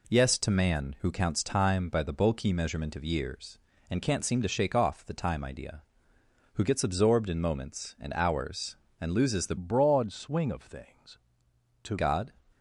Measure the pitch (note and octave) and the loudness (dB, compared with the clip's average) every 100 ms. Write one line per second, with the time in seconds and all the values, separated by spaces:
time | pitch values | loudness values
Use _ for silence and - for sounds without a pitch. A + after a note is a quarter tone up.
0 | - A#2 B2+ - - F#2+ F#2 D#2 C#2 C2+ | 4 4 6 4 2 4 4 2 -2 -2
1 | F#2 - F2 D2+ - G2+ G2 F#2+ F2 E2 | -4 0 -2 -2 -2 2 2 2 0 -2
2 | D#2 C#2+ G#2 A2 G#2 F2 D#2+ E2 D#2 D2 | -2 2 2 2 0 0 0 -2 -4 -6
3 | D#2+ E2 C2 - - - _ _ _ F2+ | -2 -2 -2 -8 -16 -20 _ _ _ -4
4 | A#2 C#3+ - B2 G2+ - G2 A#2+ F2 - | -2 -2 0 0 0 0 0 2 0 -2
5 | - E2+ F2 D#2+ C2+ C#2 C#2 D2+ _ _ | -12 -6 -2 -2 -6 -10 -12 -14 _ _
6 | _ _ _ _ _ - G#2 C3+ A2+ F2+ | _ _ _ _ _ 0 2 2 0 4
7 | G#2+ A#2 G2+ E2 E2+ C#2+ C2+ - - - | 4 4 2 0 0 -2 -6 -12 -14 -12
8 | C#2+ D2+ F2 D2 C#2 - - - _ _ | -8 0 0 0 -4 -8 -12 -14 _ _
9 | E2 F#2+ C3+ G2 - E2+ F2 A#2+ D3 C#3+ | -2 0 2 0 -2 -6 -2 2 4 4
10 | A2 - - D#3 D3 C#2+ - C#2 - _ | 0 -8 -6 -2 -2 -4 -10 -16 -18 _
11 | - - _ _ _ _ _ _ - G#2 | -20 -20 _ _ _ _ _ _ -8 0
12 | D2+ D#2 A#2+ _ _ _ | 2 0 -4 _ _ _